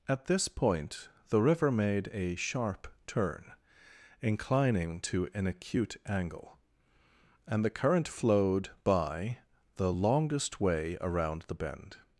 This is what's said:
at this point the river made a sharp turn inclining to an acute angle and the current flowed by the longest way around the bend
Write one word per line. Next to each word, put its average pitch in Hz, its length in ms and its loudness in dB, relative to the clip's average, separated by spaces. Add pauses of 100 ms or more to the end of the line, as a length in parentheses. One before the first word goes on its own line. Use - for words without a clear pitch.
at 135 180 -2
this 190 220 0
point - 640 -2 (200)
the 107 120 6
river 147 300 4
made 101 400 2
a 90 240 -2
sharp 107 520 -4 (200)
turn - 460 -4 (680)
inclining 107 800 0
to 90 340 -2
an 98 120 -2
acute - 500 -2 (100)
angle 90 520 -6 (880)
and 107 180 0
the 107 60 2
current 160 380 2
flowed 98 600 2 (140)
by 90 540 0 (380)
the 92 160 2
longest 139 680 0
way 85 400 0
around 82 420 -2
the - 120 -10
bend - 440 -10 (220)